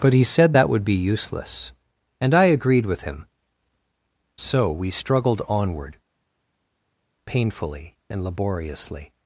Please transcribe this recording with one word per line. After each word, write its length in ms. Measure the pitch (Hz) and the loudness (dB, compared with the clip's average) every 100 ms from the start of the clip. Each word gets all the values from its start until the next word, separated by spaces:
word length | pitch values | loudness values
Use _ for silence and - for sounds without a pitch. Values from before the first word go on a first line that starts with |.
But 120 | 139 | 6
he 100 | 131 | 6
said 320 | 123 - 165 | 4 4 6
that 160 | 143 - | 6 4
would 160 | 113 | 0
be 260 | 104 95 92 | 0 0 0
useless, 640 | 107 - - - - - _ _ _ _ _ | -2 -4 -10 -10 -14 -14 _ _ _ _ _
and 120 | 131 | 2
I 120 | 165 | 4
agreed 420 | 190 143 127 127 107 | 4 4 4 2 2
with 140 | 90 | -4
him. 260 | - 71 - _ _ _ _ _ _ _ _ _ _ - | -6 -12 -16 _ _ _ _ _ _ _ _ _ _ -12
So 340 | - 139 101 | -2 0 0
we 200 | 78 92 | -2 -4
struggled 520 | - - 131 123 107 - | -6 0 2 2 0 -2
onward, 480 | 104 98 80 71 - _ _ _ _ _ _ _ _ _ _ _ _ - | -2 -2 -4 -10 -16 _ _ _ _ _ _ _ _ _ _ _ _ -6
painfully 720 | 127 113 - 78 73 80 _ _ | -2 -2 -4 -10 -10 -16 _ _
and 140 | 101 | -8
laboriously. 880 | 92 90 101 90 78 71 - 76 76 _ | -6 -4 -4 -4 -6 -10 -10 -12 -16 _